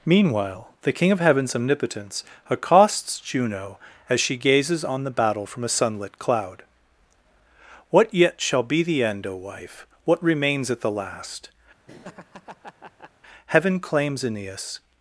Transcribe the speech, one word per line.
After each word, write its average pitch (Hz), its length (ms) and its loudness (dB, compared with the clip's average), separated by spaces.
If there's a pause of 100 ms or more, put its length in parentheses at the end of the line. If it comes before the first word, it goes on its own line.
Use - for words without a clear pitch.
Meanwhile 110 640 2 (120)
the 143 100 0
King 180 200 2
of 202 80 2
Heaven's 135 360 4
omnipotence 120 680 -4 (260)
accosts - 680 4
Juno 98 580 -6 (320)
as 120 100 2
she - 160 -2
gazes 139 480 2
on 131 200 -4
the 135 80 -6
battle 107 340 0
from 120 180 -10
a 117 60 -4
sunlit 107 480 -4
cloud. 101 460 -4 (1300)
'What 220 200 6
yet 175 300 4
shall 127 220 0
be 143 180 0
the 160 220 0
end, 101 240 -4
O 95 80 -8
wife? 92 500 -16 (200)
what 170 180 2
remains 143 480 0
at 117 100 -4
the 113 80 -2
last? 95 600 -10 (2000)
Heaven 185 320 2
claims 143 440 -2
Aeneas 101 560 -8 (200)